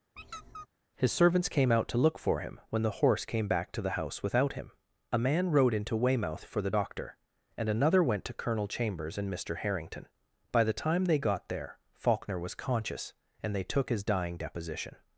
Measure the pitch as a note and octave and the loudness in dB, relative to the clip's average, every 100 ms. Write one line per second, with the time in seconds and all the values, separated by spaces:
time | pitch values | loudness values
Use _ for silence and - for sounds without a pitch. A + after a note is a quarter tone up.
0 | _ - C6+ C6+ - C6+ - _ _ _ | _ -20 -14 -14 -14 -18 -18 _ _ _
1 | B2+ - F3 F3 F3 - C3 A#2 - A#2+ | -2 4 4 4 0 0 4 2 2 2
2 | D3+ - - D2+ C#2+ - _ A2 A2 - | 2 2 -2 0 -2 -10 _ 0 0 4
3 | C#3 G2+ - A2+ G#2 F2+ - - F#2 - | 4 4 0 -2 0 0 0 -4 -2 -2
4 | D2+ - G2 B2 C#3 - B1 _ _ _ | -4 -2 0 2 0 -2 -12 _ _ _
5 | _ A#2 B2+ D#3+ F#3 D3 B2+ A2 G#2 A2 | _ 0 2 2 4 6 6 4 0 2
6 | B2 C3 F2 D#2 - G#2+ F#2+ G#2 G2 - | 2 2 0 -4 -4 -2 0 0 0 -4
7 | C2+ - _ _ _ - G#2+ G#2+ C#3+ F#3 | -8 -12 _ _ _ -4 0 2 4 4
8 | D3+ G2+ - - - A2 G#2 - A2+ F2 | 4 0 -4 -6 -2 0 -2 -2 -2 -2
9 | D#2 - G2+ F2+ - E2 G#2 F#2+ D#2+ - | -4 -4 -2 -4 -4 -4 -2 -2 -4 -12
10 | - _ _ _ _ A#2 A2 - D#3 F3 | -12 _ _ _ _ 2 2 0 0 0
11 | F#3 D3+ B2 F#2+ - F2 C#2+ - _ _ | 2 2 2 -2 -4 -8 -8 -14 _ _
12 | - A2 - F#2 F2 - - A#2+ G#2+ C#2 | 0 0 -2 -4 -4 -6 -2 -2 -2 -8
13 | - _ _ _ A2 G2+ F#2 C#3+ - A2 | -10 _ _ _ -4 -2 0 -2 0 -2
14 | G2 G2 F2 F2 D2+ F2 E2 D2+ - - | 0 0 0 -4 -6 -6 -6 -6 -8 -14
15 | _ | _